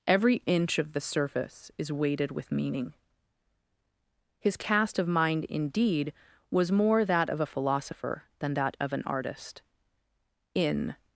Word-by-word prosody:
Every 235 +6 +6
inch 170 -2 +3
of 155 -1 -2
the 145 - -2
surface 140 -3 -3
is 155 - -4
weighted 145 -1 0
with - - -8
meaning. 70 0 -2 1.5
His 205 -2 +1
cast 215 0 +2
of 190 -2 +1
mind, 160 -2 +2
indeed, 150 -1 0 0.4
was 180 0 +2
more 215 +2 +5
that 170 -4 +3
of - - -3
a 155 - +2
philosopher 140 0 -3 0.2
than 145 -1 -2
that 135 -1 0
of 140 0 -2
an - - -2
artist. 130 -1 -5 0.9
In 75 -1 0
155 Hz, 140 wpm, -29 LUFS, 140-185 Hz, 1.5 s, Every